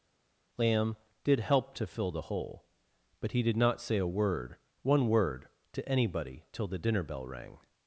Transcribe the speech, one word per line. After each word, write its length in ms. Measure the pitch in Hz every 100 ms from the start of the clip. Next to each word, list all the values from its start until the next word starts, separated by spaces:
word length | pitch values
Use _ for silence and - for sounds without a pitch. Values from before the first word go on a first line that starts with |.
| _ _ _ _ _ -
Lamb 400 | 117 110 110 110 _ _
did 160 | - 135
help 340 | - 135 123
to 120 | - 104
fill 240 | - 95
the 120 | 80
hole, 420 | - 101 50 - _ _ _ _ _ _
but 120 | 113
he 100 | 123
did 140 | 117 113
not 240 | 120 -
say 160 | - 107
a 100 | 90
word 500 | 92 104 78 62 - _ _
one 260 | 131 143 120
word 400 | 110 82 65 - _ _
to 160 | - 135
anybody 560 | 131 113 85 69 65 _
till 140 | - 98
the 120 | 90
dinner 240 | 113 107
bell 240 | 76 69 64
rang. 320 | 64 52 50 _ _